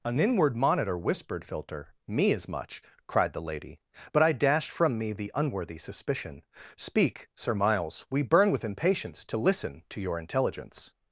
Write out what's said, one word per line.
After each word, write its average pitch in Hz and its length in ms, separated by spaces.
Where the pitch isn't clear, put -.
"An 123 160
inward 175 380
monitor 127 420
whispered 92 460
filter 76 540
me 151 260
as 101 160
much!" - 360
cried 87 260
the 80 80
lady; 78 380
"but 147 100
I 160 100
dashed 143 380
from 147 260
me 110 160
the 101 220
unworthy 98 460
suspicion. - 640
Speak, - 580
Sir - 220
Miles, 98 520
we 143 140
burn 175 300
with 123 120
impatience 107 600
to - 140
listen 107 520
to - 100
your 87 200
intelligence." 82 760